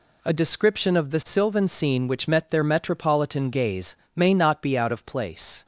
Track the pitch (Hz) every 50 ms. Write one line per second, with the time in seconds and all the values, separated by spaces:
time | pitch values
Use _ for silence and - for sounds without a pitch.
0 | _ _ _ _ _ - 165 160 165 - - - - 214 208 - - 190 180 175
1 | 151 135 151 160 - - - 202 202 220 196 214 196 180 - - 165 143 131 127
2 | 127 123 131 123 - - 160 160 - _ - 160 151 151 151 165 - - 170 -
3 | - 160 151 147 147 - - 143 139 131 123 135 123 110 95 92 90 - - _
4 | _ _ _ 165 180 185 196 185 170 151 151 _ - 143 131 123 117 117 117 -
5 | _ - - 135 110 87 80 - - - - - _